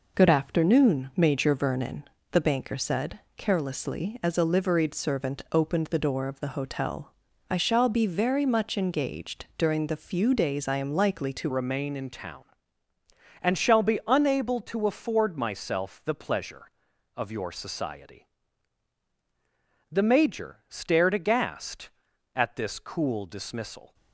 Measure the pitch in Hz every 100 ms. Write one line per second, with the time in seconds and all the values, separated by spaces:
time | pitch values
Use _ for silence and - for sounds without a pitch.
0 | _ - 190 143 - 175 165 254 262 143
1 | 131 - 165 139 151 139 139 127 123 147
2 | - _ _ 175 156 135 - 135 - 127
3 | 156 208 _ - - 180 139 131 - -
4 | 196 233 - - 165 180 185 170 156 -
5 | - 139 135 139 - 165 156 170 156 160
6 | 147 131 135 139 139 139 135 - 135 -
7 | 147 _ _ _ _ 180 - 233 247 226
8 | 220 170 240 269 285 226 214 - 185 156
9 | 135 78 - - - - 160 156 151 151
10 | - 175 226 240 156 143 139 135 139 156
11 | 202 190 139 135 156 131 127 135 143 139
12 | 131 - 92 71 _ _ _ _ _ _
13 | _ _ - - 175 180 - 226 202 226
14 | - 277 294 269 233 247 - 233 208 -
15 | - 220 214 156 117 98 - 98 95 -
16 | - 151 - 110 87 67 - _ _ _
17 | _ - 104 110 90 - 101 - 85 71
18 | 67 60 _ _ _ _ _ _ _ _
19 | _ _ _ _ _ _ _ _ _ 175
20 | 214 262 302 - 73 - _ - - 165
21 | 180 196 170 240 110 76 - - - _
22 | _ _ _ 131 120 - 107 - - -
23 | 147 110 95 101 - 117 107 - - _
24 | _